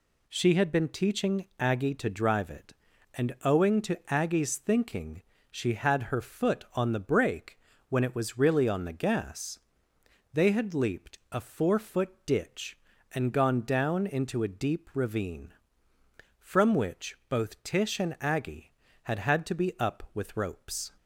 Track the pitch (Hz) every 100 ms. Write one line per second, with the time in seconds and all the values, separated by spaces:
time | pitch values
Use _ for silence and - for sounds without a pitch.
0 | _ _ _ - 180 175 185 160 160 -
1 | 190 202 196 196 185 - 127 127 139 139
2 | 113 98 110 107 87 76 - _ _ _
3 | _ - 123 127 139 151 196 214 208 165
4 | - 143 165 165 143 - - 226 226 92
5 | 78 80 _ _ _ - 120 110 143 139
6 | 120 123 - - 247 165 - - 120 110
7 | 95 175 233 82 - _ _ _ _ 127
8 | 123 123 110 120 143 156 120 98 87 82
9 | 180 214 65 - - - _ _ _ _
10 | _ _ _ 143 196 208 214 160 117 87
11 | - - _ 123 - - 160 208 214 185
12 | 185 - - 120 - - - - _ _
13 | _ 131 127 139 131 127 113 131 143 175
14 | 202 135 131 123 107 92 139 165 - 135
15 | 123 110 95 78 67 _ _ _ _ _
16 | _ - _ _ - 180 220 190 95 -
17 | - - _ 123 107 - - 175 214 -
18 | 180 151 139 156 101 76 - _ _ _
19 | - 107 101 151 160 170 185 - 110 -
20 | - 104 98 - 98 - - - - _